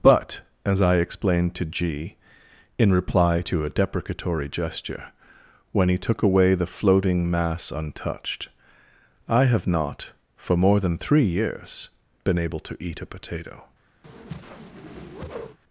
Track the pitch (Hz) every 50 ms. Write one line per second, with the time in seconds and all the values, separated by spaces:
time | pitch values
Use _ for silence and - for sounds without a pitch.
0 | - 131 131 - - - - - - _ _ _ _ 101 98 95 98 90 92 87
1 | 87 - - - - 95 90 87 87 87 87 - 90 80 - - 90 85 73 73
2 | 80 - - _ _ _ - _ _ _ - - _ _ _ - 117 101 92 90
3 | 90 - - 95 87 87 85 87 - - 95 80 76 76 - - 98 - - 90
4 | - - 92 - - 92 85 78 71 73 - - 82 80 - - - - - -
5 | - - _ _ _ _ - - - - _ _ _ _ - 101 92 90 90 90
6 | - - 110 - - 101 92 95 92 92 95 90 90 - - - - 98 95 98
7 | 92 95 90 90 87 87 87 85 85 85 80 80 - - - 76 78 76 - -
8 | - 85 - - - - - - - - _ _ _ _ _ _ _ _ _ _
9 | _ _ _ _ _ - 113 120 135 127 123 98 - 95 87 82 76 73 69 -
10 | - - _ _ _ _ _ _ - - 90 87 92 98 101 101 98 90 85 82
11 | - - 147 156 131 95 85 92 110 87 - - - - - - - - _ _
12 | _ _ _ _ _ 98 87 87 85 80 80 80 _ - - - 87 87 80 -
13 | - - - - - - 87 82 82 - - - - _ _ _ _ _ _ _
14 | _ - - - - - - - - - - - - - - - - - - -
15 | - - - - - - - 453 - - - _ _ _